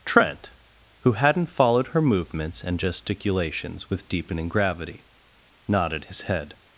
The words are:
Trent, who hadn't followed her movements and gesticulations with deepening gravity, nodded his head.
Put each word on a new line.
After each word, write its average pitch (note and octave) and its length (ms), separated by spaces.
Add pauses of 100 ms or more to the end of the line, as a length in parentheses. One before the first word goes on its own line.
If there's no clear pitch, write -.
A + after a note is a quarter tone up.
Trent, - 460 (500)
who B2 120
hadn't D3 340
followed B2 400
her D#3+ 140
movements F2 640
and F2+ 160
gesticulations F2+ 1080
with F#2+ 180
deepening E2 420
gravity, F2 560 (600)
nodded E2 380
his - 180
head. D#2+ 320 (240)